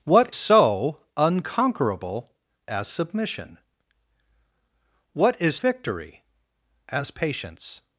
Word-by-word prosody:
What 240 +2 +5
so 150 - +4 0.2
unconquerable 175 - 0 0.4
as 100 +1 -5
submission? 205 +6 -5 1.5
What 220 +10 +3
is 165 -3 +1
victory 255 0 -4 0.6
as - - -3
patience? - - -6
180 Hz, 75 wpm, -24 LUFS, 150-230 Hz, 1.5 s, What